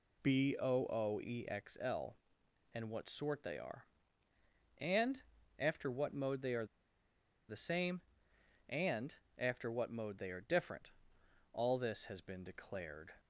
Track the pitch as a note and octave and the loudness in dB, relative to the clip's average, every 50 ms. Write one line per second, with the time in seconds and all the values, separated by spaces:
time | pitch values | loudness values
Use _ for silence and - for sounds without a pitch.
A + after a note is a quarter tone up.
0 | _ _ _ _ - C#3 C3+ C3+ C3+ C#3 - - A2 C3 B2+ B2+ C3 - - A2+ | _ _ _ _ 4 6 6 6 6 4 2 2 2 4 4 4 4 2 2 2
1 | A2 G#2 G#2+ - - - A#2+ A#2+ - - G2+ G#2 - - - - - B2+ A2 D#2+ | 2 2 0 0 -2 -2 -4 -4 -2 -4 -4 -4 -4 -8 -6 -2 0 0 0 0
2 | C2+ A#1+ - - _ _ _ _ _ _ _ _ _ _ - A#2 A2+ A2 A2 G#2+ | -2 -4 -8 -12 _ _ _ _ _ _ _ _ _ _ -6 -6 -4 -4 -4 -6
3 | - - - - D3 D3 D3 - - F2+ D#2 A#1+ A#1 B1+ - B2+ - _ _ _ | -6 -6 -6 -2 0 0 -2 -2 -2 -6 -4 -4 -6 -6 -8 -10 -12 _ _ _
4 | _ _ _ _ _ _ _ _ _ _ _ _ _ _ _ - C3 E3 F#3 G#3+ | _ _ _ _ _ _ _ _ _ _ _ _ _ _ _ -4 0 2 4 4
5 | A#3 B3+ C4+ C4+ - - - - - - - - C3 D#3 D#3 - - C#3 B2 B2+ | 4 4 0 -4 -8 -20 -20 -20 -20 -20 -4 2 2 2 2 2 -2 -2 2 2
6 | D3 - - C#3+ C3+ C3+ C#3 C3+ C3+ C3 B2 A#2 A2 A2 _ _ _ _ _ _ | 0 0 0 0 0 0 0 0 0 0 0 0 0 -4 _ _ _ _ _ _
7 | _ _ _ _ _ _ _ _ _ - G#2+ - - - E3+ F3 F3+ F3+ F3+ F3+ | _ _ _ _ _ _ _ _ _ -10 -8 -6 -2 0 2 2 2 0 0 -4
8 | - _ _ _ _ _ _ _ - _ - - _ - A#2 D3 F3+ F#3 C3 G#2+ | -8 _ _ _ _ _ _ _ -20 _ -20 -20 _ -4 -2 0 2 2 2 0
9 | A#2+ - - - _ _ _ - B2 B2 B2 - - A#2+ A#2 B2 A#2 - A2+ A2+ | -2 -4 -8 -12 _ _ _ -2 0 0 0 0 -4 -2 0 0 -2 -2 -2 -4
10 | A2 G#2+ G2+ G2 G2+ F#2 F2+ F#2 G2 - E3 F3+ - - - - - - - - | -4 -4 -4 -6 -6 -6 -6 -8 -2 2 2 2 2 0 -10 -10 -10 -18 -20 -20
11 | - - - - - - - - _ _ - - A#2 B2 B2+ B2+ B2+ A2+ G#2 - | -20 -20 -20 -20 -20 -20 -20 -20 _ _ -2 2 4 4 4 4 2 0 0 -2
12 | - - G#2 F#2+ - - F#2+ F#2 F#2 F#2 F2 - - - - F#2+ F2 D#2 D2+ D#2 | -4 -4 -6 -8 -6 -8 -8 -6 -8 -8 -10 -12 -10 -6 -6 -6 -4 -6 -8 -10
13 | E2 - - - _ | -12 -14 -18 -20 _